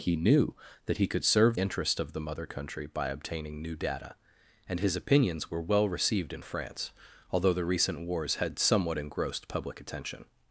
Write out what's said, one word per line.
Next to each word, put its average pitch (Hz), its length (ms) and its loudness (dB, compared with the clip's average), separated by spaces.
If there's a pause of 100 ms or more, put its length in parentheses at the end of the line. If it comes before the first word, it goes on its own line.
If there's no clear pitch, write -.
He 85 140 2
knew 101 400 4 (320)
that - 100 0
he 98 80 4
could - 180 -2
serve 113 360 6
interest 95 420 0
of 76 100 -4
the 80 80 -6
mother 78 260 -4
country 73 420 -8
by 73 200 -4
obtaining 76 540 -6
new 80 160 -6
data, 73 400 -6 (500)
and 87 140 -2
his 92 160 2
opinions 90 520 2
were 85 120 -4
well 104 260 2
received 90 460 0
in 78 80 -8
France, - 500 -8 (400)
although 92 220 4
the 87 100 0
recent 87 380 0
wars 82 340 -2
had 82 240 -4
somewhat 87 380 4
engrossed 73 500 -4
public 71 320 -6
attention. - 460 -10 (260)